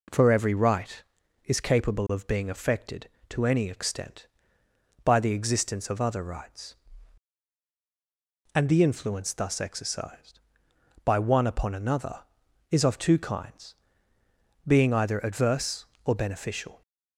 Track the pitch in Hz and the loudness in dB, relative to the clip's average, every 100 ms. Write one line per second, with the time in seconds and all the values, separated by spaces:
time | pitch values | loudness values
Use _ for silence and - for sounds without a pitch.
0 | - - 123 113 110 101 117 98 - - | -4 4 6 6 2 2 2 2 -4 -18
1 | _ _ _ _ - 135 - 123 117 104 | _ _ _ _ -4 -4 2 2 2 -2
2 | 101 98 - 104 98 95 - 117 - - | -2 -4 -2 -4 -4 -4 -2 -2 -4 -14
3 | - _ _ - 117 131 98 92 - - | -14 _ _ -2 0 0 -2 -6 -6 -6
4 | - - - _ _ _ _ _ _ _ | -12 -16 -20 _ _ _ _ _ _ _
5 | - 117 113 104 113 120 - 101 - 104 | 4 4 4 -2 0 -2 -2 -6 -6 -4
6 | 120 110 87 87 - - - - - - | -2 -4 -8 -10 -14 -18 -20 -20 -20 -20
7 | - _ _ _ _ _ _ _ _ _ | -20 _ _ _ _ _ _ _ _ _
8 | _ _ _ _ _ 156 143 160 165 127 | _ _ _ _ _ 0 4 6 4 2
9 | 110 98 92 - 95 - 95 - - - | -4 -4 -6 -6 -6 -4 -8 -8 -8 -8
10 | - - - _ _ _ _ _ _ - | -10 -14 -20 _ _ _ _ _ _ -4
11 | - 104 110 131 120 - 104 95 107 139 | 0 2 4 2 2 0 -2 -2 -2 -2
12 | - - _ _ _ _ _ 156 135 - | -4 -12 _ _ _ _ _ 2 2 2
13 | - 165 - 104 - - - _ _ _ | 2 2 2 -6 -8 -20 -20 _ _ _
14 | _ _ _ _ _ _ 147 139 131 113 | _ _ _ _ _ _ 2 4 6 2
15 | 107 107 110 101 120 135 - - - _ | 0 -2 -4 0 0 0 -4 -8 -14 _
16 | - 156 104 95 - - - - _ _ | 0 2 0 -4 -8 -8 -12 -20 _ _
17 | _ | _